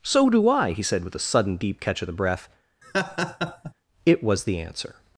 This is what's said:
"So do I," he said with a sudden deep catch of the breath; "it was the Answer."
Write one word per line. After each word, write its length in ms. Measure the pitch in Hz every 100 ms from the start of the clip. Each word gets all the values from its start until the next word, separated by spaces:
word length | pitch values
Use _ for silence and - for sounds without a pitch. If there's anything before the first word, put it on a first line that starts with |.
"So 260 | - 269 269
do 200 | 226 214
I," 220 | 277 117
he 120 | 92
said 200 | 101 98
with 120 | 87
a 40 | -
sudden 380 | - 123 101 90
deep 220 | 101 98
catch 220 | - 92
of 60 | 90
the 60 |
breath; 360 | 87 95 92 - _ _ _ - 190 185 - 175 - 175 - - _ _ _ -
"it 160 | 160
was 220 | 107 98
the 140 | - 90
Answer." 380 | 82 - - - _